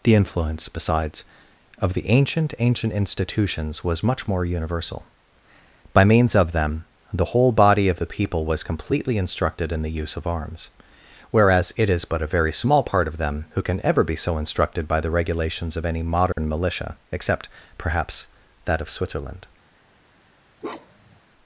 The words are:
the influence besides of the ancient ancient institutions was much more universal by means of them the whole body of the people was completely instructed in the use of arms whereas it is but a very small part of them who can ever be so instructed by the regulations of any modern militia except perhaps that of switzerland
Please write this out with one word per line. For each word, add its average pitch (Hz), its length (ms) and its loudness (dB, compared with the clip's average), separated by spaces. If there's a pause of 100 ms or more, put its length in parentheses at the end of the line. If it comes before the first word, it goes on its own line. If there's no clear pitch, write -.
the 110 120 6
influence 82 520 0
besides 80 560 -2 (540)
of 90 160 -2
the - 160 -4
ancient 139 480 2
ancient 117 340 0
institutions 98 920 -2
was 85 200 -2
much 123 240 -2
more 92 160 0
universal 82 640 -4 (880)
by 98 120 8
means 117 280 6
of 87 200 4
them 78 320 -2 (280)
the 87 120 2
whole 123 260 2
body 101 360 6
of 87 120 0
the 82 80 -4
people 82 400 -4
was 78 180 -2
completely 120 540 -2
instructed 85 540 -2
in 80 100 -2
the 78 100 -4
use 78 240 -4
of 80 120 -6
arms 85 420 -6 (600)
whereas 101 440 6
it 107 140 2
is - 160 2
but 80 160 -2
a 76 60 -4
very 80 260 0
small 139 300 2
part 87 260 0
of 78 80 -10
them 76 340 -4
who 98 100 -2
can 90 240 -4
ever 151 180 2
be 80 120 -2
so 82 220 -2
instructed 78 500 -2
by 80 140 0
the 80 100 -4
regulations 82 640 -2
of 82 100 -4
any 82 180 -2
modern 85 440 0
militia 82 500 -4 (140)
except - 380 -2 (280)
perhaps - 500 -4 (360)
that 82 180 -2
of 80 80 -8
switzerland 87 600 -6 (2000)